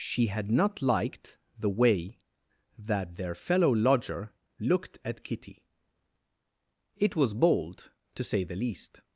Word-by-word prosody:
She 120 - +1
had 105 -1 -3
not 195 - +2
liked 125 -3 -1 0.2
the 105 - +1
way 100 -2 +2 0.6
that 100 -5 -3
their 90 -2 -4
fellow 175 - +3
lodger 115 -3 +2 0.3
looked - - 0
at - - -6
Kitty. - - -9 1.3
It 210 0 +1
was 135 -10 +2
bold, 95 - +1 0.2
to - - -3
say 100 -3 0
the 85 -1 -8
least. 110 -3 -5
110 Hz, 130 wpm, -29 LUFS, 95-130 Hz, 1.3 s, fellow